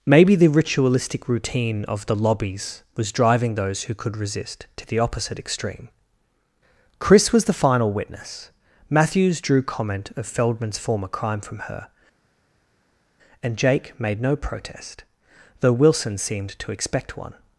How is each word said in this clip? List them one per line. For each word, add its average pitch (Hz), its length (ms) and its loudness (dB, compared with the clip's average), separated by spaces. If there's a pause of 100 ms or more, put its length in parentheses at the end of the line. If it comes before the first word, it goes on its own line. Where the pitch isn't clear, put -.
Maybe 170 280 8
the 170 140 8
ritualistic 135 800 2
routine 113 560 -2
of 104 220 -6
the 110 80 0
Lobbies 104 680 -2 (140)
was 107 160 -4
driving 120 420 2
those 98 300 -4
who 120 100 -8
could 104 240 -6
resist 101 480 -8 (120)
to - 100 -16
the 110 100 -2
opposite 117 400 -2
extreme. - 520 -10 (1080)
Chris - 340 6
was 233 140 4
the 196 80 0
final 123 380 2
witness. - 580 -10 (400)
Matthews 160 520 2
drew 135 220 2
comment 104 540 -6
of 117 100 -8
Feldman's 117 520 -2
former 104 300 -4
crime 107 340 -6
from - 180 -12 (100)
her, - 180 -12 (1500)
and 117 140 -2
Jake 139 420 0
made 107 240 -2
no 139 140 2
protest, - 680 -12 (600)
though 127 100 4
Wilson 127 440 4
seemed 98 340 -6 (100)
to - 100 -10
expect - 480 -6
one. - 160 -12 (240)